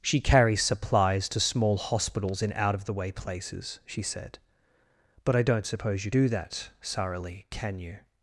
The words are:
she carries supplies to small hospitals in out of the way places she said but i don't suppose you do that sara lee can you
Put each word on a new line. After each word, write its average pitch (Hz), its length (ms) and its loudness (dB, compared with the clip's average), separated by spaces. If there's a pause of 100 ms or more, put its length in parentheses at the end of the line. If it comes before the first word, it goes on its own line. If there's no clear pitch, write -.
she - 180 2
carries 117 440 6
supplies 98 640 2
to - 100 -4
small 107 380 2
hospitals 98 640 -2
in 104 120 -2
out 101 220 0
of 98 100 -10
the 110 80 -6
way 95 180 -4
places - 760 -10
she - 160 -8
said - 380 -8 (840)
but 127 120 4
i 120 80 6
don't 113 220 2
suppose 101 400 -2
you 101 60 -4
do 131 200 4
that 95 400 -6 (120)
sara 92 380 -4
lee 90 340 -10
can 98 280 -6
you 90 200 -12 (240)